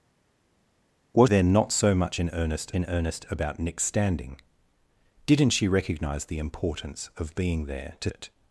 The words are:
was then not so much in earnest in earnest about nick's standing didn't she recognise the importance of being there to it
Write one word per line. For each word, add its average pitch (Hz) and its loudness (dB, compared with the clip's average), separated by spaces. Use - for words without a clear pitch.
was 117 8
then 95 6
not 107 4
so 101 4
much 90 0
in 85 -2
earnest 82 -4
in 87 0
earnest 85 -4
about 78 -4
nick's 85 -4
standing 76 -2
didn't 143 4
she 104 0
recognise 78 0
the 80 -8
importance 76 -6
of 80 -8
being 85 -2
there 69 -10
to - -4
it - -12